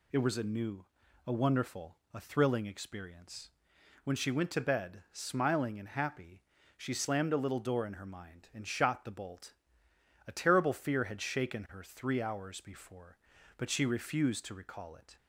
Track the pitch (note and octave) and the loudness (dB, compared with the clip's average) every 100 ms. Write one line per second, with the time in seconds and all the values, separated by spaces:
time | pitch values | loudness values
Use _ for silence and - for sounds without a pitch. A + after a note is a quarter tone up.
0 | _ C#3 B2 A2 G#2+ A2 A2+ F#2+ - _ | _ 2 2 2 -2 0 -2 -4 -14 _
1 | _ _ - A#2+ C3+ C3 B2 F#2+ D#2+ - | _ _ -4 2 4 4 2 -6 -14 -16
2 | _ A2 - D3 C#3+ A#2+ G#2 G2 - G#2+ | _ -14 -2 4 6 4 -2 -8 -10 -10
3 | F#2 E2+ F2 - - _ _ _ - - | -10 -14 -16 -16 -16 _ _ _ -20 -8
4 | - C3+ C#3+ C3 F3 D#3+ B2+ B2+ F2+ G2 | -2 0 2 2 0 0 2 0 -2 -12
5 | - - - C3 - D#4 A#2 G#2 G2+ C3+ | -16 -12 -6 2 4 4 0 -4 -6 -4
6 | D3 - E2+ F#2 _ _ _ _ - A#2+ | -4 -4 -18 -20 _ _ _ _ -6 -4
7 | - C#3 D#3 D3+ C3 C3 A#2 A#2+ G#2+ F#2 | 2 2 4 2 2 0 0 0 0 -6
8 | G2 F#2 E2+ E2+ - A2+ G#2 - C3 B2 | -10 -12 -14 -20 -16 -12 -8 2 2 2
9 | - G2 F#2+ F2 - _ _ _ _ _ | -8 -10 -10 -12 -18 _ _ _ _ _
10 | _ _ - - E3+ F#3 E3 - - C#3 | _ _ -12 2 8 8 6 -2 0 0
11 | G#2+ G#2 - C3+ B2+ A2+ F#2+ G2 F#2 - | 0 -4 -2 0 0 -4 -8 -14 -16 -6
12 | B2+ B2+ A2+ G#2+ F#2+ F#2 - F#2 - F#2 | 0 0 0 -4 -8 -12 -14 -16 -18 -18
13 | F2 - _ - - - B2 - C3+ A#2 | -20 -20 _ -20 -20 -6 -2 2 2 2
14 | - D3+ C#3 G#2+ - F#2+ - - E2+ F2 | 0 2 4 2 -6 -12 -10 -12 -12 -14
15 | - - | -20 -20